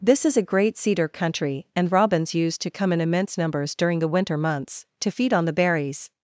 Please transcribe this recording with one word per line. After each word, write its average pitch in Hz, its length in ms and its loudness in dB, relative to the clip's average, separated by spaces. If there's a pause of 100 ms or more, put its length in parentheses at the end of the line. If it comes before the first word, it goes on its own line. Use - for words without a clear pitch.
This 247 220 4
is 302 100 2
a 233 60 4
great 196 380 0
cedar 180 280 0
country, 151 680 -4
and 180 160 0
robins 190 420 2
used 165 280 0
to 175 100 -6
come 190 200 -2
in 170 100 0
immense 175 360 0
numbers 147 380 -2
during 170 240 0
the 160 80 0
winter 170 280 0
months, 151 520 -4 (120)
to 202 120 -2
feed 247 240 0
on 175 100 2
the 165 80 0
berries. 156 580 -2 (240)